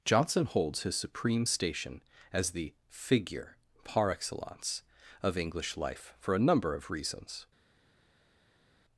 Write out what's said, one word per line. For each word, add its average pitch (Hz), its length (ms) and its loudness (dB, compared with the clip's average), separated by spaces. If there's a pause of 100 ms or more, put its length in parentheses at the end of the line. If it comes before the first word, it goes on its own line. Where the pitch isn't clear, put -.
Johnson 151 420 4
holds 80 380 0
his 90 120 -2
supreme 117 520 0
station 80 560 -2 (300)
as 92 200 0
the 82 220 -4 (140)
"figure" - 720 0 (260)
par 104 280 2
excellence - 760 -6 (400)
of 92 140 2
English 82 400 -2
life 71 420 -6
for 95 160 0
a 95 40 4
number 113 360 4
of - 180 -6
reasons. - 540 -6 (1500)